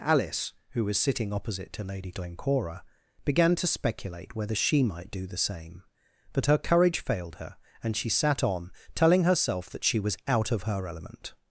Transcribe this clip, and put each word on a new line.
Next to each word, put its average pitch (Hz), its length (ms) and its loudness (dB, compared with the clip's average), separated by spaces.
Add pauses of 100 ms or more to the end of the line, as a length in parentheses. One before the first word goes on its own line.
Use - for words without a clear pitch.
Alice, 131 520 0 (180)
who 120 120 0
was 101 160 0
sitting 110 320 0
opposite 98 420 -4
to 104 100 -6
Lady 95 280 -6
Glencora, 87 720 -2 (400)
began 165 320 4
to 175 120 -2
speculate - 680 -4
whether 107 200 -2
she 143 280 4
might 90 280 -2
do 92 160 -4
the 95 100 -8
same; 87 460 -6 (500)
but - 140 2
her 147 100 6
courage 175 440 4
failed 87 340 -4
her, - 220 -12 (260)
and 113 120 0
she - 140 -4
sat 147 340 0
on, 90 280 -2 (240)
telling 170 300 6
herself 123 440 0
that - 140 -8
she - 160 2
was 101 180 0 (100)
out 117 240 2
of 107 120 0
her 98 240 -2
element. 82 460 -10 (160)